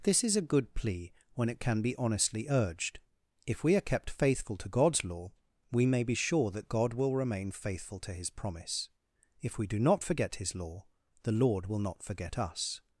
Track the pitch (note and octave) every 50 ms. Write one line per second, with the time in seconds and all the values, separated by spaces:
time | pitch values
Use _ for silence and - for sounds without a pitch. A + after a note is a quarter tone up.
0 | - G3+ F#3+ - - A3+ G3+ G#3+ E3+ D3 D3+ C#3 A#2+ - _ - - A2 F#2 F2
1 | F2 F2 _ _ _ _ _ - A#2+ A2+ A#2+ - - B2+ A2+ A2 G#2+ B2 B2+ -
2 | B2 A2+ G#2+ G2+ - - - A2 A#2 C#3+ C#3 C3 A2 F2+ E2 - - - - -
3 | _ _ _ _ _ _ _ _ _ - A2+ - - D#3 F#3+ G3+ - - C3+ -
4 | - - - - D3 C#3 C3 - - - G#2+ - - G2 - A#2 C#3+ E3+ D3+ -
5 | - F2+ F2 F2 F2 F#2+ - _ _ _ _ _ _ _ A#2 A#2+ B2 C3 C3 B2
6 | A#2+ A#2+ A#2+ - - - E3+ D#3+ B2+ G2+ F2+ G#2+ - _ - A2 A#2 A#2+ A#2 A#2+
7 | C3+ C3+ C3 C3 C3 B2 G#2+ F#2+ G2 G2 - - - G#2+ F#2+ F2+ - - G#2 F#2
8 | - - F2+ F2 F2 - _ - - G#2 E2 E2 - - - - - - _ _
9 | _ _ _ _ _ _ _ - - A#2 - - G#2+ F#2 - G#2 A#2 D3+ G3 F3+
10 | - - E3+ C3+ A2+ F#2 - - G2 - - F2+ F2 E2 E2+ G#2 - _ _ _
11 | _ _ _ _ - A#2+ A2 A2 C3 B2+ G#2 F#2+ F2+ F#2+ G#2+ G#2 G2+ F#2+ E2+ _
12 | - - G2+ - F2+ E2+ - B2 A#2+ E2+ - - - - - - _ _ _ _